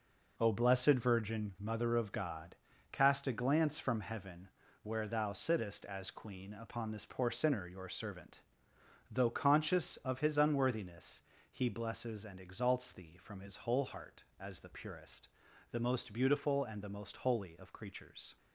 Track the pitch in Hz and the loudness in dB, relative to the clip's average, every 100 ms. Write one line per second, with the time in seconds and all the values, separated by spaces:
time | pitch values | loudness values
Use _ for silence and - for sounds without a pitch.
0 | _ _ _ _ 113 104 120 127 - 131 | _ _ _ _ 2 4 6 6 6 6
1 | 123 117 107 110 104 - 104 113 117 120 | 4 2 2 -2 -4 -4 -4 -2 2 2
2 | 110 110 90 80 85 - _ _ _ - | 0 -4 -4 -6 -10 -18 _ _ _ 4
3 | 139 139 135 113 123 151 156 - - 113 | 4 6 -2 0 2 4 2 0 0 -2
4 | 95 113 92 87 95 _ - _ 107 110 | -2 -6 -8 -12 -16 _ -20 _ -4 -4
5 | 107 113 107 101 - 123 107 - - 98 | -2 -2 -2 0 2 2 0 -6 -6 -6
6 | 95 - 110 95 95 104 113 120 110 107 | -6 -8 -10 -10 -10 -12 -8 -4 -2 -4
7 | - - 123 - 151 117 87 92 92 - | -6 0 0 2 2 2 -2 -8 -8 -6
8 | 110 87 78 - _ _ _ _ - - | -6 -8 -14 -20 _ _ _ _ -20 -20
9 | _ 110 120 - 139 151 156 185 - - | _ 2 2 4 6 6 6 0 0 -4
10 | 131 127 151 147 151 143 135 110 90 85 | -4 0 2 4 4 4 2 2 -6 -10
11 | - - _ - _ - 127 110 113 110 | -12 -12 _ -20 _ -2 0 0 -4 -2
12 | 117 107 101 92 90 92 123 127 - - | -4 -6 -8 -10 -12 0 2 2 -2 -10
13 | 80 85 - 98 87 - - 127 135 90 | -14 -18 -12 -10 -10 -8 0 0 0 -8
14 | 80 - _ _ 98 95 90 - 107 80 | -12 -18 _ _ -10 -8 -12 -10 -10 -10
15 | 80 - - _ - - - 120 120 127 | -12 -14 -16 _ -20 -20 -6 -2 0 0
16 | - 104 131 143 151 139 120 104 101 101 | -4 0 4 4 2 0 0 -4 -6 -8
17 | 104 - 131 120 92 80 92 - 104 - | -10 -2 0 0 -2 -12 -16 -12 -10 -10
18 | 78 - - - _ | -14 -12 -14 -14 _